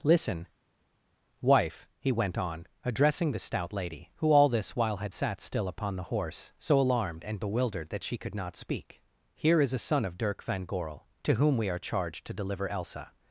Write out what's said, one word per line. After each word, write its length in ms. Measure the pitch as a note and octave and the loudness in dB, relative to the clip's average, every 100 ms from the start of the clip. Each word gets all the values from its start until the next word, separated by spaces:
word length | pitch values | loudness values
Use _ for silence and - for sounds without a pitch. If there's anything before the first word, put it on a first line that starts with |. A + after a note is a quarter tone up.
Listen, 440 | C#3+ E3+ - E2+ F2 _ _ _ _ _ _ _ _ _ | 6 4 4 -2 -6 _ _ _ _ _ _ _ _ _
wife," 460 | B2 C3+ F2 - - _ | 4 4 4 -6 -20 _
he 120 | C3+ | -2
went 260 | A2+ G2 G#2 | 0 0 0
on, 300 | F2+ E2 - _ | -4 -6 -12 _
addressing 480 | B2 A2+ D3 - D#3+ | -4 2 2 4 0
the 80 | A#2+ | 0
stout 340 | - G2+ F2 | -2 -4 -2
lady, 380 | G2+ F2+ - - _ | -4 -4 -8 -14 _
who 140 | D#3 | 4
all 180 | D3 C#3+ | 6 6
this 260 | A#2 - | 4 0
while 220 | - A2+ G2 | 0 0 0
had 180 | G2+ | -4
sat 280 | - B2+ G2 | -2 -2 -2
still 280 | - B2 F#2+ | -4 -2 -2
upon 280 | - G#2 F#2+ | -4 -4 -4
the 80 | |
horse, 480 | F2+ A2 E2 - - _ | -2 -2 -2 -6 -12 _
so 200 | - C#3 | 2 4
alarmed 460 | C3 B2 F#2+ E2 | 4 2 0 -6
and 140 | F#2 G#2 | -8 -6
bewildered 520 | G2+ A2+ B2 F#2+ D#2 | -2 0 -2 -4 -6
that 120 | G2+ | -6
she 160 | - A#2+ | -6 -6
could 160 | - | -6
not 220 | G#2 F2+ - | -6 -6 -8
speak, 460 | - A#2+ - - _ _ _ | -6 -8 -8 -20 _ _ _
"here 260 | _ D#3 E3+ | _ 2 4
is 120 | C3+ | 2
a 60 | A#2+ | 0
son 260 | - D3 | 0 0
of 140 | G2 F2 | 0 -2
Dirk 240 | G#2+ G2+ | -2 -2
van 220 | - G2 | -4 -4
Goorl, 420 | F2+ F#2+ D#2+ D2+ _ _ | -2 -4 -4 -8 _ _
to 120 | - | 0
whom 220 | A2+ D3+ B2+ | 4 4 2
we 140 | G#2 | 0
are 80 | F2 | -2
charged 480 | - G#2+ F2 - - | -2 -2 -2 -6 -10
to 80 | |
deliver 340 | G2+ G2 F#2+ G2 | -6 -4 -2 -2
Elsa." 440 | G2 F2 - D2 _ _ | -2 -4 -8 -10 _ _